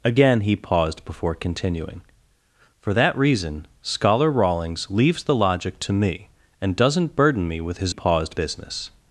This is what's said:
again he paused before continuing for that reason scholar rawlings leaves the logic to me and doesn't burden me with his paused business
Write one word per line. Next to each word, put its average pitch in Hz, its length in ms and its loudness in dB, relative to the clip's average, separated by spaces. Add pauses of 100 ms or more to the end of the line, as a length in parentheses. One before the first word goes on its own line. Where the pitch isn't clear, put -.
again 123 380 4
he 104 140 2
paused 82 500 -2
before 85 300 -6
continuing 87 640 -6 (800)
for - 120 -4
that 127 240 2
reason 90 520 -2 (160)
scholar 123 480 0
rawlings 87 580 0
leaves 127 340 0
the 147 120 0
logic 92 460 0
to - 120 -4
me 98 380 -2 (280)
and 98 160 -2
doesn't 147 400 2
burden 139 320 2
me 82 140 -4
with 85 160 -6
his 92 160 -4
paused 85 500 0
business - 560 -8 (220)